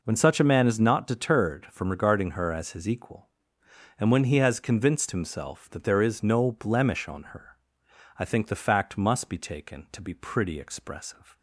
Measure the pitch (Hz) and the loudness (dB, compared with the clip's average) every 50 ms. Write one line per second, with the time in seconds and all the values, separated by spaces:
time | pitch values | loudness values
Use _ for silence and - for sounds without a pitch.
0 | _ - 110 - - 160 156 - 156 143 139 131 127 120 110 110 110 113 131 - | _ -2 0 4 4 4 4 4 4 6 6 6 4 4 4 4 4 4 4 2
1 | - - 123 - - - 160 131 98 80 71 73 - - - - 95 92 92 90 | 0 -6 -6 -6 0 0 2 2 2 0 -4 -8 -16 -20 -10 -6 -4 -4 -2 0
2 | 107 107 107 98 95 90 85 - 87 85 80 80 80 - - 85 82 104 120 - | 2 2 2 2 0 -4 -4 -4 -4 -4 -4 -6 -8 -10 -12 -8 -6 -6 -6 -6
3 | - - - - _ _ _ _ _ _ _ _ _ _ - - - - _ - | -8 -20 -20 -20 _ _ _ _ _ _ _ _ _ _ -20 -20 -20 -20 _ 0
4 | 104 110 123 135 135 123 143 139 135 127 117 - - - 120 110 120 143 156 143 | 2 4 4 4 4 4 4 4 4 2 2 0 -2 0 0 2 2 2 0 0
5 | - - - 90 82 - - - 71 69 73 - - - - - - 117 101 101 | -4 -4 -4 -6 -6 -6 -8 -10 -10 -10 -12 -14 -18 -16 -16 -6 0 2 2 4
6 | 107 117 110 - - 107 113 117 123 127 113 _ - 104 113 120 139 120 92 - | 2 2 0 -2 0 2 2 2 2 0 -2 _ -4 0 0 2 2 0 0 -2
7 | - - 73 73 - - - - - - - _ _ _ _ _ _ _ _ - | -8 -10 -12 -14 -14 -18 -20 -20 -20 -20 -20 _ _ _ _ _ _ _ _ -20
8 | - - - - 107 - - 113 104 - 101 - - - 104 101 95 - - 104 | -20 -20 -10 -10 -6 -2 0 -2 0 -2 -6 -4 0 2 2 2 0 -2 -4 0
9 | 98 104 127 - - _ - 85 - - 85 76 - - - 71 - _ - - | 0 0 0 0 -4 _ -10 -10 -8 -10 -12 -12 -12 -14 -16 -16 -16 _ -18 -12
10 | 92 92 87 _ - - - 123 104 90 78 73 67 - - - _ - - 76 | -12 -12 -12 _ -14 -6 -4 -2 -2 -2 -4 -10 -10 -14 -16 -16 _ -14 -14 -14
11 | - - - _ _ - _ _ | -14 -18 -20 _ _ -20 _ _